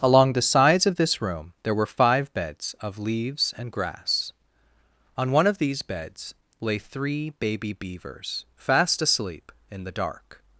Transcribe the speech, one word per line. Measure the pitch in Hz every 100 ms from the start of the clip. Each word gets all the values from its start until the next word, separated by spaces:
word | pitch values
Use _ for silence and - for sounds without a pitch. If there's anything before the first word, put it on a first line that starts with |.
Along | 131 131 135
the | 123
sides | - 139 139 185 202
of |
this | 175 165 -
room | 101 82 82 _
there | 113 107
were | 107
five | - 123 131 139
beds | - 82 76 - -
of | 107 98
leaves | 107 113 120 147 - -
and | 120
grass. | 104 87 - - - - _ _ _ _ _ _ _ _ -
On | 127
one | 143 190
of | 196
these | 143 135
beds | - 90 82 - - - _ _
lay | 110 107
three | - 135 143 147 156
baby | - 110 107 107
beavers | 98 95 90 - 65 - - - _
fast | - 135 175 -
asleep | 151 - 101 80 - _ _
in | 98
the | 92 92
dark. | 85 64 _ - _